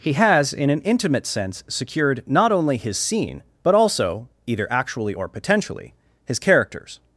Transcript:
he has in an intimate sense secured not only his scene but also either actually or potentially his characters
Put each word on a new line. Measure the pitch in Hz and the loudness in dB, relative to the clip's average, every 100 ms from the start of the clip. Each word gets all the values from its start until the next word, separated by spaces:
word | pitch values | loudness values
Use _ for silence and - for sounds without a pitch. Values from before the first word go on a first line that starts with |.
he | 160 | -2
has | 143 220 165 139 | 2 4 4 2
in | - 143 | 0 0
an | 147 | 0
intimate | 190 240 185 127 - | 0 0 0 -2 -2
sense | 110 95 92 - | -6 -6 -8 -10
secured | - 127 160 143 123 | -8 -6 -2 0 -2
not | 117 147 226 | 0 2 4
only | 190 156 123 | 2 0 -2
his | 113 95 | -4 -4
scene | - 220 - 71 _ _ | -2 -2 -4 -8 _ _
but | - | 2
also | 208 220 - 95 95 123 _ - | 4 4 2 -2 -4 -12 _ -6
either | 113 104 | -4 0
actually | 123 131 - 107 | -2 -2 -4 -4
or | 92 92 | -4 -8
potentially | - - 208 - 50 - _ _ _ | -8 0 0 0 -10 -12 _ _ _
his | - 117 | -8 -4
characters | - 165 101 - - - _ | 4 4 2 -8 -16 -20 _